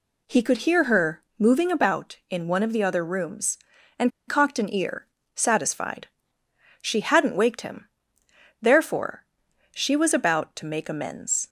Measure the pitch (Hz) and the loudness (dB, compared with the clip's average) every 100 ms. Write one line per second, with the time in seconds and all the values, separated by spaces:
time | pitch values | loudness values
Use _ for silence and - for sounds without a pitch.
0 | _ _ _ 254 233 247 - 349 269 214 | _ _ _ 2 2 0 2 2 2 2
1 | 160 160 _ _ 214 262 349 339 202 160 | 2 -4 _ _ 4 4 2 2 0 0
2 | - - _ 180 170 180 220 226 196 180 | -8 -20 _ -8 -2 -2 0 0 0 -2
3 | 165 185 160 - - - _ _ _ - | -4 -4 -6 -6 -8 -8 _ _ _ -2
4 | 247 _ _ - 285 - 208 202 170 - | -2 _ _ 2 2 0 -4 -2 -4 -6
5 | _ _ _ - - 214 - - - - | _ _ _ -4 0 2 0 -4 -8 -8
6 | - _ _ _ _ _ _ _ - 220 | -16 _ _ _ _ _ _ _ -4 -4
7 | - 302 311 - 233 226 - - - _ | 4 2 4 2 0 0 -12 -14 -20 _
8 | _ _ _ _ _ _ 220 302 311 156 | _ _ _ _ _ _ 4 4 4 -4
9 | - - _ _ _ _ _ - - 294 | -6 -10 _ _ _ _ _ -6 -2 2
10 | 320 311 170 160 - - 156 156 - 151 | 2 2 2 0 -2 -12 -8 -6 -6 -6
11 | 147 71 - - - | -8 -10 -4 -4 -2